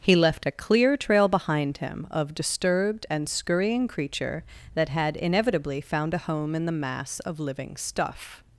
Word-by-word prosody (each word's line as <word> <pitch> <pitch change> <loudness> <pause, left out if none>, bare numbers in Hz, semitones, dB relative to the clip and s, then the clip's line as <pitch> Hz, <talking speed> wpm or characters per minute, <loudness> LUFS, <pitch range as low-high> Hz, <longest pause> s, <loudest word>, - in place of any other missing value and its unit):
He 190 - +8
left 165 -3 +4
a - - +2
clear 245 - +4
trail 205 -5 +5
behind 155 -7 0
him - - -8
of 155 -1 -3
disturbed 185 +6 +1
and 150 -1 -2
scurrying 210 +12 +1
creature 150 - -4 0.3
that 160 0 +2
had 150 +1 0
inevitably 170 - 0
found 155 +2 -2
a - - +1
home 155 -1 -3
in 160 - -2
the 165 - -1
mass 130 -4 -4
of 175 -3 -7
living 140 -4 -7
stuff. - - -5
160 Hz, 170 wpm, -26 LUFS, 150-190 Hz, 0.3 s, He